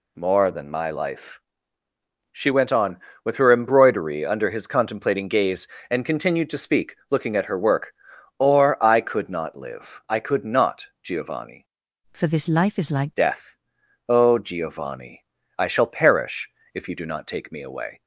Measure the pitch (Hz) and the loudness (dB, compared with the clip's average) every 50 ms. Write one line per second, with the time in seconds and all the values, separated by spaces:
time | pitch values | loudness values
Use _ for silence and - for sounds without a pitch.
0 | _ _ _ 80 85 90 95 101 98 92 82 78 71 73 76 80 82 80 78 69 | _ _ _ -6 -2 2 2 4 4 2 0 -6 -12 -8 -6 -6 -6 -6 -4 -6
1 | 73 71 65 - - - - - _ _ _ _ _ _ _ _ _ _ _ _ | -6 -6 -8 -10 -16 -20 -20 -20 _ _ _ _ _ _ _ _ _ _ _ _
2 | _ _ _ _ _ _ _ - - 143 131 135 131 127 135 117 104 95 90 - | _ _ _ _ _ _ _ -2 -2 2 2 2 2 2 0 0 0 -2 -4 -10
3 | - - - _ _ 113 113 - 135 123 120 120 120 107 135 135 135 131 113 101 | -18 -20 -20 _ _ -6 0 4 6 6 6 6 4 4 6 8 8 8 6 4
4 | 80 78 73 76 73 73 104 107 107 95 101 113 - - - 135 113 107 113 101 | -4 -4 -4 -4 -4 -4 -2 0 -2 -2 -2 -4 -8 -2 0 0 0 0 -4 -4
5 | - 113 98 98 95 95 - 107 101 95 92 - - _ - - - _ 123 127 | -2 0 0 0 -2 0 0 0 2 2 0 -2 -6 _ -10 -20 -6 _ -4 -4
6 | 120 - 156 151 - 180 170 165 160 147 - - - _ 156 117 78 - - _ | -2 -2 -4 -2 0 0 0 0 -2 -2 -4 -6 -2 _ 0 0 0 -4 -12 _
7 | _ _ 139 127 - 120 107 101 95 - 101 92 95 110 92 - - - _ _ | _ _ -2 -2 -2 -2 -2 -2 -2 -2 -4 0 2 2 2 2 -2 -10 _ _
8 | _ - - - - _ _ _ 135 139 143 143 139 143 - - - 110 113 117 | _ -20 -20 -20 -20 _ _ _ 2 4 4 4 4 2 2 2 4 4 4 4
9 | 113 - - 110 90 - 92 85 80 76 - 67 67 62 57 52 - - - - | 2 -2 -6 -6 -6 -4 -6 -6 -6 -6 -10 -14 -14 -14 -14 -14 -16 -18 -20 -20
10 | _ - 110 113 - - 139 120 113 110 117 131 113 69 - - - _ _ _ | _ -4 -4 -4 -2 -2 -4 -2 -2 0 2 2 2 2 0 -8 -20 _ _ _
11 | _ - 90 80 73 - 76 60 57 57 64 65 _ _ _ _ _ _ _ _ | _ -6 -6 -6 -6 -8 -10 -10 -12 -14 -20 -20 _ _ _ _ _ _ _ _
12 | _ _ _ - 175 156 165 156 - - 160 165 180 208 - - 160 - 147 135 | _ _ _ -2 -2 0 0 -2 -2 0 0 0 0 0 -2 -4 -4 -2 -2 -4
13 | 139 151 _ - 85 76 - - - - _ _ _ _ _ _ _ _ _ _ | -4 -4 _ 0 0 0 0 -6 -14 -20 _ _ _ _ _ _ _ _ _ _
14 | _ - 120 120 120 120 120 113 98 - 90 85 82 78 76 80 73 69 69 64 | _ 2 4 4 6 6 4 2 0 -6 -6 -6 -6 -6 -6 -8 -8 -8 -8 -10
15 | 62 62 60 _ _ _ _ _ _ _ _ - 95 - - - 120 - - - | -14 -20 -20 _ _ _ _ _ _ _ _ -4 -4 -2 2 0 0 0 0 2
16 | 160 151 107 76 60 - - - - - _ _ _ _ _ 90 - - 87 78 | 4 4 4 4 -2 -6 -10 -12 -12 -14 _ _ _ _ _ -10 -10 -8 -10 -10
17 | 85 80 80 76 69 - - 82 - - 80 73 69 65 65 64 57 55 50 _ | -8 -8 -8 -8 -8 -8 -8 -8 -10 -10 -14 -14 -14 -12 -12 -12 -12 -12 -14 _
18 | _ | _